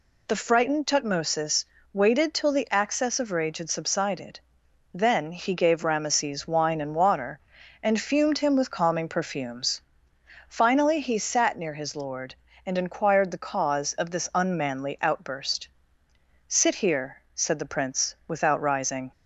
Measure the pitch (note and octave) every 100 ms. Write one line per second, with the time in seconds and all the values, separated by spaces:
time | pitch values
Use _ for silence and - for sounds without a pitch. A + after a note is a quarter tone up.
0 | _ _ - G#3+ - A#3 B3 D4 C#4 C#4
1 | A#3 F3+ D3+ D#3 D3+ - - _ _ G3
2 | G3+ A#3+ D#4+ - D4+ C#4 - G3+ G#3 -
3 | B3 - A3+ F3 D#3+ D#3 E3 - D#3 G3
4 | G3+ F3+ - - _ _ _ _ _ F3
5 | A3+ G3+ D3+ F3 - F3+ E3+ D#3+ D#3+ D#3
6 | D3+ - D3 C#3+ - D#3+ D#3+ D#3+ D3 D#3
7 | F#3+ E3 B2+ D3 _ - - _ A3 A3
8 | - C#4+ D4+ C#4+ D4 C4+ B3+ - E3+ E3
9 | E3 F3 D#3 D3 B2 A#2+ - - _ _
10 | _ _ _ - - - A3+ C4+ D4 D#4+
11 | B3+ A3 - B3 A#3 - D#3+ D3 C#3+ D3+
12 | C#3 C3 C3 - _ - - F#3 F3+ -
13 | G3+ G3 F#3+ F3 - G3+ D#3 C#3+ C#3+ -
14 | E3+ E3+ - F#3 F#3 F3 D3 C3+ C#3 -
15 | D#3+ D3+ - C3+ - - - _ _ _
16 | _ _ _ _ _ - E4+ - G3+ C#3+
17 | C3 - _ - - D3+ D3+ - C3 -
18 | - - - D#3+ D#3+ D3 C#3+ C3+ C3 C3+
19 | C3 _